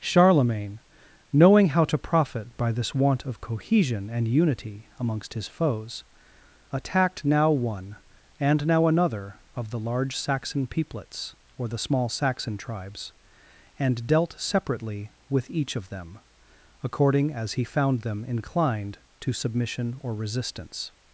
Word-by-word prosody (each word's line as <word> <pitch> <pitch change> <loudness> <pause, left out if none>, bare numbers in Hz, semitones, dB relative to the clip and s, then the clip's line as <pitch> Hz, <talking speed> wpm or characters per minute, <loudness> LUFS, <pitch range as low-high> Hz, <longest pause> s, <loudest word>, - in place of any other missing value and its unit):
Charlemagne, 120 - +5 0.5
knowing 190 +6 +9
how 160 +2 +4
to 155 - 0
profit 130 -9 -1
by 120 -1 0
this 115 +2 -3
want 135 -1 +3
of 130 -5 -7
cohesion 115 - 0
and 115 0 -2
unity 115 - 0
amongst 110 -3 -4
his 110 -4 -5
foes, 115 -9 -3 0.7
attacked 185 +4 0
now 150 +2 +5
one 105 -7 -3 0.4
and 145 +1 +2
now 165 0 +5
another 160 - 0 0.2
of 115 -3 -7
the 120 - -4
large 125 +3 -2
Saxon 135 0 -2
peoplets 160 +5 -6 0.2
or 120 - -4
the 115 +1 -6
small 125 +1 0
Saxon 125 -3 -2
tribes, 100 -1 -10 0.7
and 125 -4 -1
dealt 160 +2 +3
separately 110 - -3 0.2
with 135 -2 -1
each 150 -6 -3
of 95 -6 -7
them, 95 0 -12 0.6
according 140 +1 +2
as 110 -2 -5
he 125 -2 -1
found 135 -3 +1
them 110 -2 -5
inclined 115 - -2 0.2
to 130 - -3
submission 120 +1 -3
or 120 -5 -6
resistance. 110 +2 -6
125 Hz, 135 wpm, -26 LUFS, 110-145 Hz, 0.7 s, knowing